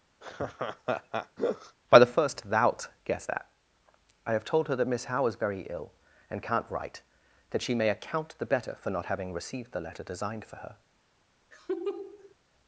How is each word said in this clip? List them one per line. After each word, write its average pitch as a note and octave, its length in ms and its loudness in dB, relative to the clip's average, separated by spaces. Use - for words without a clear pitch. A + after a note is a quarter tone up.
By B2+ 100 12
the A#2+ 80 12
first - 420 0
thou'lt A2 400 2
guess - 220 -2
that - 220 -6
I A#2 60 0
have A2 140 0
told D#3 220 2
her C#3 80 0
that A#2+ 120 2
Miss A#2+ 160 -2
Howe B2+ 220 0
is A2+ 100 0
very G2+ 320 -2
ill, E2 240 -8
and G2+ 120 -6
can't A#2 280 -2
write; E2 320 -8
that A2+ 100 0
she - 140 -2
may A2+ 160 4
account D#3 480 -6
the - 80 -4
better A#2 300 -2
for - 140 -6
not F2+ 160 -2
having F#2 280 -4
received A2+ 380 -8
the F2 100 -6
letter D#2+ 220 -10
designed G#2 420 -8
for - 120 -16
her. - 180 -14